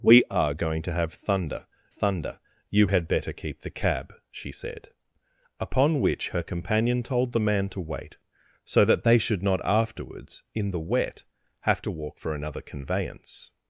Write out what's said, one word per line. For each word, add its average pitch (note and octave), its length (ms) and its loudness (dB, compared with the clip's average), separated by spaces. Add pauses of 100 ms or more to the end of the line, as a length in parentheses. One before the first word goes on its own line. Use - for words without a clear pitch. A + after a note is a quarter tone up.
'We A#2 280 10
are D#2 240 2
going D#2+ 280 -2
to - 100 -4
have E2+ 200 -2
thunder F2+ 540 -4 (200)
thunder; F2+ 520 -4 (300)
you G#2 180 4
had F2+ 220 0
better E2 240 -2
keep - 280 -8
the E2+ 100 -8
cab,' C#2+ 440 -2 (160)
she - 220 -12
said; - 380 -12 (680)
upon C#3 420 2
which E2+ 280 0
her F2 140 -2
companion A2+ 600 0
told B2 300 -2
the A#2+ 80 0
man G#2 300 0
to G2 100 -6
wait, D#2 380 -8 (460)
so A2 200 4
that G2 180 2
they A#2+ 160 6
should G2+ 240 0
not F#2+ 220 0
afterwards, D2+ 800 -4 (100)
in G#2 160 -2
the F2 80 -4
wet, F2+ 460 -2 (380)
have G#2+ 200 0
to A2 80 -4
walk D2+ 280 -8
for D#2+ 160 -4
another D2 260 -6
conveyance. C#2 920 -8 (180)